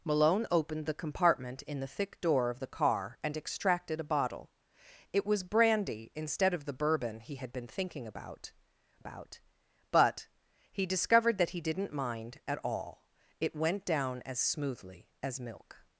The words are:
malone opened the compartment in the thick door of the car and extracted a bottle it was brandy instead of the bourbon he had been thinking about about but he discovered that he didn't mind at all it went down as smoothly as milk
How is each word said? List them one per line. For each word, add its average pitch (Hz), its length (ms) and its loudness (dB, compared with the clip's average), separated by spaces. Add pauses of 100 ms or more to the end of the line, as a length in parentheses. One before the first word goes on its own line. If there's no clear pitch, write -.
malone 156 460 4
opened 156 380 0
the 156 80 -2
compartment 143 680 2
in 143 160 -4
the 135 80 -2
thick - 340 -6
door 135 280 4
of 123 100 -4
the 131 80 -6
car 117 540 0
and 151 160 -2
extracted 175 640 -2
a 151 100 -8
bottle 131 420 0 (640)
it 196 140 0
was 202 160 0
brandy 202 720 2
instead 175 400 0
of 143 100 -8
the 143 80 -4
bourbon 131 460 0
he 113 160 -10
had 123 180 -10
been 120 140 -6
thinking 156 400 -6
about - 440 -12 (460)
about - 420 -14 (500)
but 131 380 4 (440)
he 190 140 -2
discovered 220 520 4
that 170 120 4
he 175 120 -6
didn't 160 300 -2
mind 120 540 -4
at 143 180 -4
all 95 460 -6 (300)
it 160 160 -2
went 165 280 -2
down 135 380 0
as 131 160 -8
smoothly 113 720 -4 (140)
as 127 160 -6
milk - 460 -12 (140)